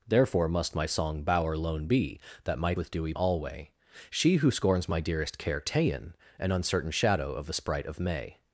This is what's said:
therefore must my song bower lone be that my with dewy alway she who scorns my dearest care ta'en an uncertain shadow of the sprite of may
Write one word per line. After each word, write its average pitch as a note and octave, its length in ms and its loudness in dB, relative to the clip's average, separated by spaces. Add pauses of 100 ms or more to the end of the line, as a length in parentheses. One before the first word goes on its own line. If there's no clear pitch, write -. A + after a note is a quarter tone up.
therefore A2 420 4
must E2 260 -2
my D#2 100 2
song D#2 380 -2
bower D#2+ 320 2
lone D#2+ 320 -2
be F#2 320 0 (240)
that D2 160 -2
my E2+ 160 0
with F2 140 -4
dewy D#2+ 240 -4
alway E2 600 -2 (380)
she F3 260 4
who C#3+ 140 4
scorns F#2 380 2
my E2+ 120 0
dearest D#2+ 380 -4
care D2 220 -4
ta'en E2+ 540 -2 (240)
an F#2 140 0
uncertain F2 380 0
shadow D#2 440 0
of C2+ 120 -6
the D#2+ 60 -6
sprite D2 340 -2
of - 140 -8
may E2 380 -4 (160)